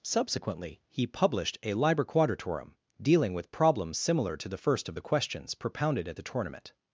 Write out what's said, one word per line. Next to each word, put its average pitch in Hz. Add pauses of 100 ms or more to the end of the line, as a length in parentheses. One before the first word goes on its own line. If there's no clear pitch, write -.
Subsequently 90
he -
published 117
a 104
Liber 151
Quadratorum 107 (240)
dealing 120
with 85
problems 110
similar 120
to -
the 92
first 127
of 85
the 82
questions -
propounded 135
at 82
the -
tournament. 87 (200)